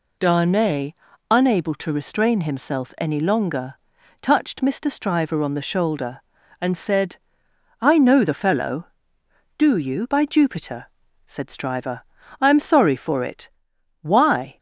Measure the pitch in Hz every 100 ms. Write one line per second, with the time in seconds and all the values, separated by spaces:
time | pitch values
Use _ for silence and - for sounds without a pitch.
0 | _ _ 185 170 170 196 220 143 143 _
1 | _ _ _ 233 262 202 - 147 - 147
2 | - - 220 226 156 135 - 135 127 -
3 | 156 151 165 226 196 143 127 - _ _
4 | _ _ - 285 - - 262 - 294 -
5 | 202 175 160 156 143 143 - 190 170 147
6 | 123 131 _ _ _ _ 180 180 - 196
7 | 190 - _ _ _ _ _ _ 247 330
8 | 247 277 220 - 196 147 - 139 - _
9 | _ _ _ _ _ - 302 208 131 139
10 | 233 277 294 302 285 - - 120 - _
11 | _ _ _ - 135 - 135 127 131 123
12 | _ _ - - 269 294 - 302 185 131
13 | - 139 123 - - _ _ _ _ _
14 | 151 214 302 147 135 _